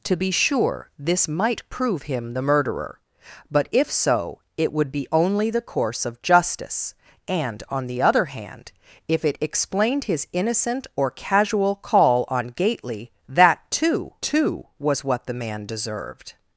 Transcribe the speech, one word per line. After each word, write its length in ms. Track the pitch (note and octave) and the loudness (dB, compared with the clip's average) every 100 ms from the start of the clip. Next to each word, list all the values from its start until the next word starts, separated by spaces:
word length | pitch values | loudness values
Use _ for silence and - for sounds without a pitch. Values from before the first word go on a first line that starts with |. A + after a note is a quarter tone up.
To 100 | - | -2
be 160 | F3 F#3+ | -2 0
sure, 580 | F3+ - C#4 D3+ C2 - - | 0 0 2 0 -2 -12 -6
this 300 | C#3+ F3+ - | -2 0 0
might 400 | D#3 A3 A#3+ - | 0 0 -2 -8
prove 340 | - B3+ E3 | -4 -2 -2
him 300 | - B2+ A#2 | -4 -4 -4
the 100 | B2 | -4
murderer, 580 | C#3 D3 C3 D#2 D2+ - _ _ - - _ | 2 2 2 -4 -6 -12 _ _ -20 -20 _
but 180 | D3 C#3+ | -2 2
if 220 | B3 D4 | 0 2
so, 480 | - D3+ A#2 E2+ - _ - | 0 0 0 -2 -10 _ -4
it 160 | D#3+ | -2
would 180 | D3+ C#3+ | 0 -2
be 180 | C#3+ C3 | -2 0
only 380 | D#3+ F3+ G3+ A3 | 2 2 2 0
the 120 | A3+ | -2
course 440 | - D3 A2+ A#2 A#2+ | -4 -2 -2 -2 -8
of 160 | A#2 | -6
justice; 720 | - F3 - - - - - - _ _ - | 4 4 4 -8 -10 -10 -10 -14 _ _ -4
and, 340 | F3+ C3 G#2 - | -2 -2 -6 -6
on 180 | C#3 B2 | -6 -4
the 140 | B2 | 2
other 240 | D3+ B3+ | 4 4
hand, 480 | D3+ C#3 G#2 - - _ _ - - | 0 -8 -12 -16 -20 _ _ -18 -2
if 180 | D#3+ D3+ | 0 0
it 120 | - | 0
explained 640 | A#2+ - - F#3+ A3 - | -4 -4 -2 0 0 0
his 220 | - D#3 - | -2 -4 -2
innocent 540 | F3 G#3+ A#3 A#3+ C4 - - | -2 -2 -2 -2 -4 -6 -2
or 140 | C3+ | -2
casual 640 | - - G3 G#3+ G#3 G3 G3+ | -4 0 2 2 2 0 -2
call 480 | - G#3 D3 B2 - | 2 6 6 4 2
on 180 | B2+ A#2+ | -2 -4
Gately 640 | - G3 A#3+ B2 G#2+ A#2+ _ - | 0 0 0 -6 -8 -10 _ -4
that, 420 | C#3 F3+ - _ | 6 6 6 _
too 440 | - E4 G#3 D#2 _ | -2 0 0 -4 _
too, 460 | - D#4 C4 F2 - _ | -2 0 0 -2 -10 _
was 260 | D3 C#3 | -2 -2
what 220 | C3+ B2 | 0 -2
the 80 | - | -2
man 320 | B2 A#2 G#2+ | -6 -6 -6
deserved. 720 | G#2 A2 G#2+ G#2 B1 C2 - - _ | -8 -8 -6 -6 -8 -12 -20 -20 _